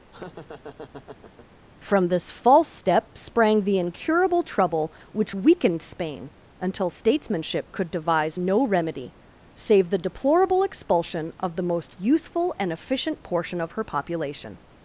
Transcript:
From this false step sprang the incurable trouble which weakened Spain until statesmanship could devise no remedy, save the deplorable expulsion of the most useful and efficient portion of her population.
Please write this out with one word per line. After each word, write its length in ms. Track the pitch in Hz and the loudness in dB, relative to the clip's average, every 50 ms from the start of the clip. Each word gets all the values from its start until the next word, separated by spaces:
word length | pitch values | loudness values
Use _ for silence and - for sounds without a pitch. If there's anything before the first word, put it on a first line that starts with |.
| _ - - - 180 180 - 175 151 - 156 139 - 151 - - 151 - - 139 - - 135 - - 107 - - - - - - - - - - | _ -20 -16 -16 -16 -14 -14 -18 -18 -16 -18 -16 -16 -18 -16 -16 -18 -16 -16 -18 -18 -18 -20 -20 -20 -20 -20 -20 -20 -20 -20 -20 -20 -20 -20 -20
From 240 | - - 202 196 185 | -2 2 2 4 4
this 240 | 170 180 175 - - | 2 0 0 -2 -6
false 380 | - - - 240 269 320 320 - | -10 0 4 6 6 6 6 2
step 500 | - - - 190 170 214 - - - - | -6 -2 0 2 2 2 2 0 -10 -8
sprang 440 | - - - 233 226 214 214 214 | -8 -2 2 2 4 4 4 2
the 140 | 190 202 196 | 2 2 0
incurable 680 | 185 175 175 175 - - - 320 349 370 359 349 349 330 | 0 0 -2 -6 -6 -2 0 2 2 2 2 2 0 -2
trouble 480 | - - - 190 165 165 160 156 165 - - - - | -2 0 0 0 2 0 -2 -2 -4 -6 -16 -20 -8
which 240 | - 208 214 - | -2 -2 -2 -2
weakened 480 | - 196 185 285 359 - - 196 170 160 | -2 2 4 4 4 4 4 0 0 0
Spain 500 | - - - - 175 156 143 92 113 143 - - - - - - | -4 -8 -6 -6 -6 -6 -6 -10 -12 -16 -16 -20 -20 -20 -10 -6
until 300 | 180 185 185 - 190 175 | -4 -4 -2 -2 -4 -4
statesmanship 800 | - - - 220 277 311 - - 208 165 160 - - 160 - - | -4 0 2 2 2 2 -2 -2 -4 -4 -4 -4 -4 -6 -6 -6
could 180 | - - 185 160 | -6 -6 -6 -4
devise 480 | - 170 156 170 165 156 156 160 - | -4 -4 0 0 2 2 0 0 -2
no 320 | 180 180 180 190 226 269 | -2 0 2 2 2 2
remedy, 460 | 226 196 175 165 160 147 143 123 - - - - - _ _ - - - | 2 2 0 0 -2 -6 -8 -12 -12 -16 -20 -20 -20 _ _ -20 -18 -12
save 360 | - - - 214 196 185 170 | -8 2 4 4 4 4 2
the 80 | 196 185 | -2 -2
deplorable 640 | - 180 - - - 269 311 349 381 359 381 370 | -2 -4 -8 -2 2 2 4 4 4 4 2 0
expulsion 720 | 381 392 - - - - 190 170 170 - - 170 156 165 - - | 0 0 -4 -8 -2 0 0 0 0 -2 -6 -6 -6 -6 -6 -6
of 180 | - 180 165 | -6 -6 -4
the 60 | 175 | -4
most 320 | 180 175 170 170 156 - - - | -2 -2 -2 -2 -4 -8 -12 -4
useful 560 | 180 226 294 330 - - - 339 349 359 - - | 0 2 2 2 0 -4 -4 -2 -2 -2 -2 -4
and 140 | 208 175 | -4 -4
efficient 500 | 160 - - - 262 - - 311 302 - | -4 -8 -4 -4 -4 -2 -2 -4 -6 -8
portion 380 | - - 180 170 170 - 180 175 | -6 -4 -2 -2 -2 -2 -4 -6
of 120 | 165 165 | -6 -4
her 120 | - - 220 | -6 -8 -8
population. 760 | - - 143 - - 170 165 156 139 143 - - 110 95 - - - - - | -4 -4 -6 -4 -4 -6 -4 -4 -6 -8 -10 -12 -14 -16 -16 -20 -20 -20 -20